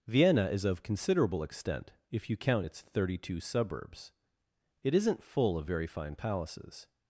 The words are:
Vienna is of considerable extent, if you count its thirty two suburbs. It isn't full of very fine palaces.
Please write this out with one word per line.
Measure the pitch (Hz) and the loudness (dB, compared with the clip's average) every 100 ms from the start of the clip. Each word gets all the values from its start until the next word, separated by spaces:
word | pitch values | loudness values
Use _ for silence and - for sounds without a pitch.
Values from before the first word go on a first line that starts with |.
| - | 2
Vienna | 123 180 143 95 | 6 6 6 4
is | 98 | 0
of | 98 90 | 0 -2
considerable | - 101 - 185 107 85 | -2 -2 2 2 2 0
extent, | 76 - - 71 - _ _ | -4 -6 -6 -6 -8 _ _
if | 117 - | -8 -4
you | 110 | -2
count | - 117 | 0 0
its | 82 - | -2 -10
thirty | - - 92 90 | -6 -2 0 -2
two | - 87 | -4 -6
suburbs. | - 120 107 65 - - - _ _ _ _ _ _ _ | -2 -2 -2 -4 -10 -18 -20 _ _ _ _ _ _ _
It | 135 | 0
isn't | 170 220 185 | 2 2 -2
full | - - 113 85 | -2 2 2 2
of | |
very | 76 85 82 | 0 -2 -2
fine | - 76 76 | -6 -8 -6
palaces. | 113 95 78 - - - - _ | -4 -4 -4 -10 -16 -18 -20 _